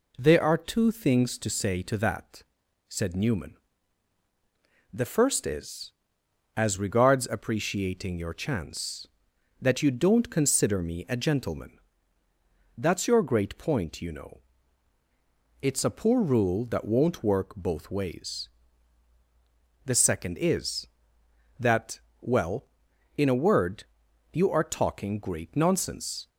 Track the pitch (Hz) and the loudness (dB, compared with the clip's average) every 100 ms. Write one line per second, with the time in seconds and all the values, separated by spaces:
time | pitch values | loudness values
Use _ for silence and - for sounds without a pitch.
0 | _ - 131 170 - 165 - 233 226 - | _ 2 6 6 6 0 0 2 2 2
1 | 147 123 123 - 107 - 107 90 90 107 | 2 4 2 -2 -6 -2 -2 -2 -2 -2
2 | 104 - _ - _ _ _ _ _ - | 0 -2 _ -20 _ _ _ _ _ -4
3 | 98 92 110 104 71 - _ _ _ _ | -4 0 2 0 -4 -18 _ _ _ _
4 | _ _ _ _ _ _ _ _ _ - | _ _ _ _ _ _ _ _ _ -6
5 | 120 - 262 - - 73 - - - _ | -2 2 2 2 -4 -6 -8 -14 -16 _
6 | _ _ _ _ _ - 110 95 101 117 | _ _ _ _ _ -2 0 0 0 6
7 | 131 135 - 113 - 110 - 104 95 92 | 6 6 0 -6 -4 -4 -2 -2 -4 -4
8 | 98 87 85 82 - 113 78 - - - | -6 -6 -6 -6 -4 -4 -6 -10 -10 -10
9 | - _ _ _ _ _ 131 127 147 123 | -18 _ _ _ _ _ 0 2 0 2
10 | 180 233 233 - 143 - 123 101 85 85 | 4 4 2 0 0 2 0 0 -2 -6
11 | - 123 160 143 101 73 62 _ _ _ | -6 -4 0 -2 -2 -8 -12 _ _ _
12 | _ _ _ _ _ _ _ - 147 190 | _ _ _ _ _ _ _ -2 0 0
13 | - 233 151 113 101 - - 135 80 - | 2 2 4 0 0 -4 -2 0 -2 -6
14 | 85 73 - - _ _ _ _ _ _ | -10 -10 -14 -20 _ _ _ _ _ _
15 | _ _ _ _ _ _ 135 - 131 - | _ _ _ _ _ _ -4 -2 -4 0
16 | 220 254 175 123 92 95 123 101 - 117 | 2 2 4 4 4 0 -2 -6 0 2
17 | 165 175 107 98 92 - 90 78 - 95 | 2 2 2 2 0 -6 -4 -4 -6 -6
18 | 92 76 - - - _ _ _ _ _ | -6 -8 -12 -12 -14 _ _ _ _ _
19 | _ _ _ _ _ _ _ _ - 120 | _ _ _ _ _ _ _ _ -2 2
20 | - 110 90 82 170 95 - - - _ | 2 0 -6 -4 -2 -2 -4 -10 -12 _
21 | _ _ _ _ _ - 117 113 - - | _ _ _ _ _ -2 2 2 -2 -18
22 | _ _ - 120 82 110 _ _ _ _ | _ _ -2 0 0 -6 _ _ _ _
23 | _ - 143 127 175 175 90 107 - _ | _ -2 0 2 2 2 0 -6 -18 _
24 | _ _ _ 156 190 156 165 - 90 - | _ _ _ 0 2 0 -2 -2 -2 -2
25 | 101 104 101 82 85 143 165 190 - - | -6 -6 -6 -8 -4 0 2 2 -4 -8
26 | - - - | -10 -12 -14